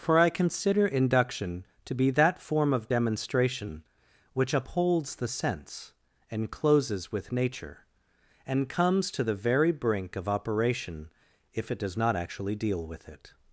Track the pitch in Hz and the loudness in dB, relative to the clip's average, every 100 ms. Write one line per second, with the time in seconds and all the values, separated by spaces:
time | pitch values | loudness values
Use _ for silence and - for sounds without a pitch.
0 | - 160 170 170 175 - 196 196 202 135 | 4 6 4 4 0 2 0 2 2 2
1 | 131 127 123 - 92 90 - _ - 127 | 4 4 2 -4 -6 -6 -12 _ -8 0
2 | 131 131 160 180 - 151 147 127 110 123 | 2 4 2 2 -2 0 2 2 0 0
3 | 117 107 - 127 127 127 85 78 _ _ | 2 0 0 2 2 0 -10 -10 _ _
4 | _ _ _ 131 131 139 131 180 175 170 | _ _ _ -2 0 0 -2 0 2 2
5 | 139 - 120 - 151 82 71 - - _ | -2 -6 -6 -2 -4 -4 -10 -16 -18 _
6 | _ _ _ 110 110 - 151 147 127 98 | _ _ _ -6 -6 -2 4 4 4 -6
7 | - 104 - 127 127 - 73 - _ _ | -4 -8 -4 -2 -2 -4 -14 -14 _ _
8 | _ _ _ _ - 135 135 - 180 190 | _ _ _ _ -4 -2 -2 0 2 2
9 | 185 - 113 98 113 131 160 151 120 104 | 0 -2 -2 0 2 4 2 2 0 0
10 | 92 95 90 104 - 107 117 - - 80 | -4 -6 -2 -2 0 0 0 0 -6 -10
11 | 78 _ _ _ _ - - 110 101 95 | -12 _ _ _ _ -8 -6 -4 -4 0
12 | 113 95 87 - 98 107 110 92 80 80 | 0 0 -4 -6 -4 -2 -2 -2 -4 -10
13 | - - - _ _ | -14 -18 -20 _ _